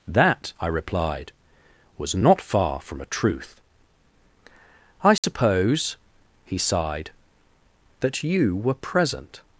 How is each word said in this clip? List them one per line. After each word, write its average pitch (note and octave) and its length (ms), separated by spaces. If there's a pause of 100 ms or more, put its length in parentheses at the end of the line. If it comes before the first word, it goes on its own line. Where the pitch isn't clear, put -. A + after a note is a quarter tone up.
That, B2+ 520
I E2+ 80
replied, D#2+ 640 (640)
was - 180
not B2 260
far D#2+ 400
from C2+ 200
a C#2 60
truth. - 540 (1400)
I G3+ 100
suppose, A2 840 (460)
he - 140
sighed, D#2+ 540 (920)
that C3 220
you E3+ 320
were A2+ 180
present. - 680 (180)